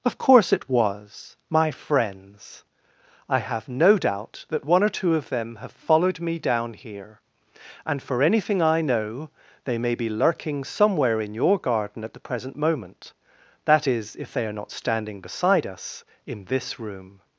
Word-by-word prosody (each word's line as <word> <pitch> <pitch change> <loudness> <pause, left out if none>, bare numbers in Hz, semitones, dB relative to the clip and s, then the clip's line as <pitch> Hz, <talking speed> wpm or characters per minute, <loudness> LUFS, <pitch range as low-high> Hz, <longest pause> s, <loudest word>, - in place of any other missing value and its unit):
Of 245 - -1
course 250 -7 +7
it - - +1
was 105 -4 -2
my 160 0 +3
friends. 100 -9 -4 0.7
I - - +3
have 115 +3 -6
no 170 +12 +6
doubt 105 - -4
that - - -3
one 180 +5 +5
or 210 - +4
two 180 -4 0
of 155 - -3
them 115 -2 -4
have - - -11
followed 165 +3 +2
me 165 0 -3
down 115 -4 -1
here; 105 -2 -14 0.7
and 145 -3 -2
for 130 0 -1
anything 200 +1 +2
I 160 +1 +3
know 125 +1 -2 0.4
they 125 -3 -1
may 120 +1 -1
be 120 -1 -3
lurking 145 +5 0
somewhere 140 - +2
in 105 0 -7
your 195 - +3
garden 110 -4 -2
at 110 - -9
the - - -19
present 130 +2 -6
moment 150 -5 -3 0.5
that 155 -1 +5
is, 115 -4 -2
if - - -10
they 115 - -2
are 105 - -5
not 105 -1 -9
standing 105 -3 -3
beside - - +1
us - - -10 0.2
in 100 -2 -9
this 130 0 -3
room." 95 -3 -11
125 Hz, 175 wpm, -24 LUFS, 110-160 Hz, 0.7 s, course